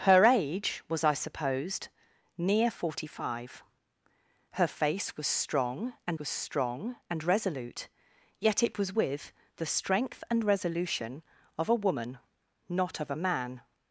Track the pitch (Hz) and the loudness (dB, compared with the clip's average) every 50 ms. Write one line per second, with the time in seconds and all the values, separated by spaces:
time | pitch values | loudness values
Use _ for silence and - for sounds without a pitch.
0 | - 196 190 185 196 233 262 220 156 135 160 208 - - - - _ _ 160 156 | 8 8 8 10 10 8 6 4 2 0 -4 -4 -4 -4 -6 -6 _ _ -2 2
1 | - 151 147 - - 151 - - 156 139 131 131 147 190 190 - - - _ _ | 2 2 2 2 -4 -8 -6 -2 -2 0 0 0 -2 -4 -6 -8 -8 -10 _ _
2 | _ _ _ _ _ _ _ - 170 185 202 220 226 233 - - - 160 151 - | _ _ _ _ _ _ _ -2 0 2 2 4 2 0 0 -2 -4 -4 -4 -4
3 | - 151 - - 156 131 117 117 120 127 - - - _ _ _ _ _ _ _ | -10 -10 -8 -6 -4 -4 -4 -4 -8 -12 -14 -20 -20 _ _ _ _ _ _ _
4 | _ _ _ _ _ _ _ _ _ _ - - 180 156 - - 156 147 165 196 | _ _ _ _ _ _ _ _ _ _ 2 2 2 2 2 0 0 0 0 -2
5 | - - - - 147 - - - - - - 143 127 123 127 147 214 254 233 _ | -4 -6 -6 -6 -4 -2 -2 -2 -2 0 2 2 2 0 -2 -4 -6 -6 -8 _
6 | _ - 165 156 151 - - - - - - 156 127 123 120 131 180 240 247 - | _ -4 -4 -4 -4 -8 -8 -8 -10 -4 -2 0 0 0 -2 -4 -6 -8 -8 -10
7 | _ _ 170 160 151 170 185 220 - 190 151 135 120 120 - - - - _ _ | _ _ -6 -2 2 2 2 2 2 -2 -4 -4 -8 -8 -10 -12 -14 -14 _ _
8 | _ _ _ _ _ _ _ _ 202 214 202 - 233 233 - - 202 180 190 220 | _ _ _ _ _ _ _ _ 0 2 4 4 0 0 0 -2 -2 0 0 0
9 | 180 135 139 147 - - _ _ _ _ _ - 165 - - - - - 190 208 | 0 0 -2 -6 -8 -16 _ _ _ _ _ -6 -4 -2 -2 -4 0 2 2 2
10 | 262 254 - - - _ 233 233 220 208 202 190 - 170 165 170 180 170 - - | 2 -2 -6 -14 -6 _ -2 0 2 2 2 2 2 -2 0 0 -2 -2 -4 -4
11 | 113 113 127 156 _ _ _ _ _ _ _ - 165 190 233 220 202 196 151 127 | -4 -6 -8 -12 _ _ _ _ _ _ _ -4 2 2 2 2 2 0 0 0
12 | 98 120 135 - _ _ _ _ _ _ _ _ _ - 175 180 185 175 - - | -4 -6 -8 -12 _ _ _ _ _ _ _ _ _ -4 0 0 0 -2 -2 -6
13 | 151 - 139 143 180 185 170 131 123 123 127 123 _ _ _ _ _ _ | -4 -4 -2 -2 -2 -2 -2 -2 -4 -6 -8 -12 _ _ _ _ _ _